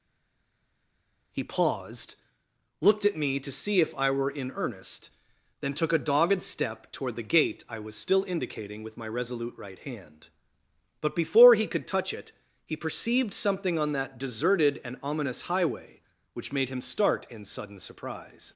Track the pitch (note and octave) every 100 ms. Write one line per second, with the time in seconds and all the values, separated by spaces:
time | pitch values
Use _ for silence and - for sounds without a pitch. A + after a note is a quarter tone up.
0 | _ _ _ _ _ _ _ _ _ _
1 | _ _ _ - - - E3 G#2+ F#2+ A#2
2 | - - _ _ _ _ _ _ F3 G#3
3 | G#3 D#3+ C#3+ C3+ C#3 - G#3 G3+ D#3+ -
4 | C3+ C#3 C3+ C#3 C3 F3+ E3+ G2 - -
5 | - _ _ _ _ _ C#3 C#3 D#3+ D#3+
6 | B2+ C#3+ F3 G3 - - A#2+ A2+ - -
7 | C3 A#2+ A2 D#3+ B2+ - - A2+ G#2+ -
8 | - F#3+ G3 F3 B2+ - G2+ G#2+ A2 A#2+
9 | A2 A#2 A#2 A#2+ A#2+ A#2 G2+ F#2+ C#3+ A2+
10 | D#2+ D#2 - _ _ _ _ _ _ _
11 | D3+ E3+ D#3+ A3 B3 G#3 G#3 E3+ - F#3+
12 | - A2 - _ _ _ _ D3+ D#3+ -
13 | A#3 B3 A3+ - G#3 F#3+ F#3+ E3 D3+ C#3+
14 | C3+ A#2 C3+ A#2 D#3+ F#3+ D3 B2 B2 C3
15 | C#3+ D#3 C#3 A#2+ - F#3 E3+ G#2 - -
16 | _ _ _ A#2+ - C#3 C3 C3 - -
17 | G3+ A2+ - A2+ G#2 - G#2 G2 - -
18 | C3 G2+ D#2 - -